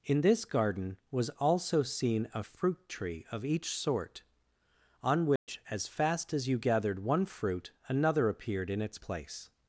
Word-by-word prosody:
In 145 +1 +3
this 225 +6 +6
garden 95 - 0
was 125 -4 0
also 165 +2 +3
seen 115 -3 0
a 110 - -4
fruit 180 - -2
tree 85 -5 -7
of 115 +3 -5
each 160 +2 0
sort, - - -2 0.8
on 150 +6 +3
which 140 -3 +1
as 100 -2 -2
fast 165 +1 0
as 135 -3 0
you 130 -2 +2
gathered 110 -4 +2
one 140 - +2
fruit 90 - -4 0.2
another 150 -2 +4
appeared 100 -3 -3
in 100 +2 -1
its 105 0 -6
place. - - -8
130 Hz, 160 wpm, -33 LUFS, 105-155 Hz, 0.8 s, this